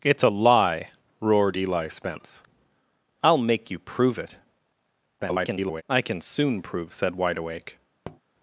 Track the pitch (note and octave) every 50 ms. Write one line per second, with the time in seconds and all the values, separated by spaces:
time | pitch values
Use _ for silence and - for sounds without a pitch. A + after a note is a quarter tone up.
0 | - C#3+ C#3+ - - A#2 G2+ G2+ A2 A#2+ B2 A2+ G2+ F2+ E2 D#2+ E2 - - _
1 | _ _ _ _ A2 G#2+ G#2+ G#2 G2+ G2 F2+ F#2+ F#2+ F#2+ F2+ E2+ E2 D#2+ - -
2 | - F#2+ D#2+ - - - - - _ _ _ _ _ _ _ _ _ _ _ _
3 | _ _ _ _ - D#3 E3+ C#3 A#2+ A2+ A#2 A2 - - F#2+ E2 _ - - -
4 | B2 B2+ A2+ F#2+ E2 - - - _ _ _ _ _ _ _ _ _ _ _ _
5 | _ _ _ _ G#2 F2+ F2+ F#2 F2+ A#2+ G#2 F#2 G2 F#2+ D#2+ D#2+ - - C3+ B2+
6 | B2 - G#2+ F2 - - - - D3 C#3+ A#2+ G2 E2+ - - F2 E2+ E2 - -
7 | G2 F#2 F2 F2+ F2+ F2 F2 E2+ E2 E2 E2 E2 - - - _ _ _ _ _
8 | _ - - _ _ _ _ _